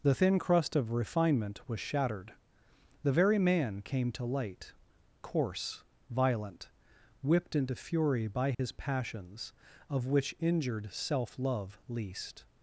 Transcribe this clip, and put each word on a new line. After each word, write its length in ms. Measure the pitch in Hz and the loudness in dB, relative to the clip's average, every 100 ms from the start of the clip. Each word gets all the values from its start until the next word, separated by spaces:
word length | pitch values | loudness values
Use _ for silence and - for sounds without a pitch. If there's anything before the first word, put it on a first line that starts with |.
The 120 | 143 | 4
thin 240 | 135 190 190 | 4 4 4
crust 360 | - 175 151 | 4 2 4
of 180 | 151 113 | 0 0
refinement 760 | 117 117 165 165 131 104 101 - | -2 0 2 4 2 0 -8 -6
was 100 | 113 | -6
shattered; 540 | - 143 127 104 101 - _ _ _ _ _ - | -2 0 0 -2 -10 -20 _ _ _ _ _ -2
the 80 | 143 | 2
very 260 | 139 196 214 | 4 4 4
man 460 | 180 180 123 98 | 4 4 2 -4
came 280 | - 131 123 | -4 0 0
to 120 | - | -2
light, 480 | 120 135 110 90 - - _ _ _ _ | -4 -2 -4 -8 -18 -20 _ _ _ _
coarse, 640 | - 170 113 87 - - _ _ _ | -4 0 0 -2 -10 -12 _ _ _
violent, 640 | 120 131 113 104 87 - _ _ - - _ | 0 2 2 -4 -10 -20 _ _ -20 -20 _
whipped 340 | 135 170 - | 2 2 2
into 200 | 151 131 | -2 0
fury 520 | 120 - 165 156 123 110 | -4 -2 0 2 2 0
by 220 | 113 139 | 0 0
his 220 | 127 120 | 0 -4
passions, 800 | - - 135 123 107 90 101 - _ - - - | -4 -2 -2 -2 -8 -12 -12 -14 _ -20 -20 -4
of 180 | 139 123 | -2 2
which 300 | 139 135 - | 2 2 -2
injured 540 | 165 170 127 110 101 | 0 2 0 -4 -6
self 440 | - - 139 120 - | -10 -2 -2 -2 -4
love 440 | 131 117 98 - - | -2 -2 -6 -12 -8
least. 560 | 120 101 90 - - - _ | -6 -6 -8 -12 -16 -20 _